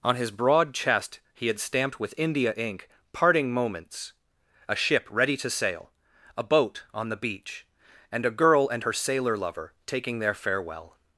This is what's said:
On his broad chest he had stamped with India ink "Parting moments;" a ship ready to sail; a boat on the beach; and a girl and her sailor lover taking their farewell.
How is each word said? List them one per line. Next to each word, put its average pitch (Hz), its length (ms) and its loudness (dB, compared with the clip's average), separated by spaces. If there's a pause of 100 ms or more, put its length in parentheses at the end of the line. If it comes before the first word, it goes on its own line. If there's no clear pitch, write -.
On 123 120 2
his 120 160 -4
broad 135 420 2
chest - 460 0 (140)
he - 140 -4
had 107 120 -2
stamped 135 400 -4
with 107 180 -4
India 147 400 0
ink 110 320 -8 (240)
"Parting 160 400 2
moments;" 117 600 -4 (540)
a - 80 0
ship - 360 0
ready 131 260 2
to 135 100 -6
sail; 98 440 -4 (440)
a - 60 -4
boat 139 500 2
on 110 180 -6
the 107 120 -6
beach; - 460 -10 (440)
and 117 140 -4
a 120 60 2
girl 143 360 6
and 117 180 -4
her 113 100 0
sailor 127 440 0
lover 85 360 -6 (140)
taking 123 340 -6
their 104 140 2
farewell. 85 600 -6 (220)